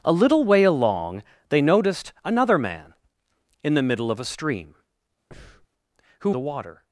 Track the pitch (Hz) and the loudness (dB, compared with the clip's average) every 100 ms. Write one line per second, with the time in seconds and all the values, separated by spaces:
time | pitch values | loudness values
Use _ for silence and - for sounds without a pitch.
0 | - 170 247 311 233 202 196 147 117 92 | 0 2 4 4 4 4 4 4 0 0
1 | 85 95 - _ _ 147 147 196 196 180 | -6 -10 -14 _ _ 0 4 4 2 -4
2 | - _ - 233 247 180 104 82 73 _ | -14 _ -4 -2 2 0 0 -8 -16 _
3 | _ _ _ _ _ _ 147 147 131 117 | _ _ _ _ _ _ -2 0 0 -2
4 | 117 110 123 - 156 107 78 _ _ _ | -2 -4 -8 -8 -6 -6 -10 _ _ _
5 | _ _ _ - - _ _ _ _ _ | _ _ _ -20 -20 _ _ _ _ _
6 | _ _ 202 127 139 143 92 76 _ | _ _ -4 -4 -4 -8 -12 -18 _